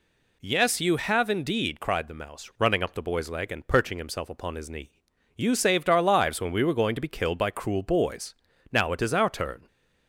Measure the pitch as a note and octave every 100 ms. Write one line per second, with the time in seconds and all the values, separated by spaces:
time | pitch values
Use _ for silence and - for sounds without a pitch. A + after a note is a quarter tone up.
0 | _ _ _ _ F#2+ D#3 A#3+ - E3+ D#3+
1 | - A3 A3 G3+ C#3 A3 C3+ D2+ - F2+
2 | D#2 D#2 D2 D2 - _ A2 G2 F2+ -
3 | E2+ F2 D#2 E2 F#2+ D#2+ - C3 - F2
4 | D#2 - E2 F2 F2+ D#2+ D2+ D#2+ C#2+ _
5 | _ _ _ - G3+ B3 G3+ F3+ D#3 E3+
6 | F3+ G3 E2 - F2+ F#2 D3 B2+ G#2+ A#2
7 | - - E2+ F2 G#2 - - G2 G2 F3
8 | D#2+ - - _ _ _ - A#2+ E2 F2+
9 | A#2 E3 G#3+ - D2 A1+ - _ _ _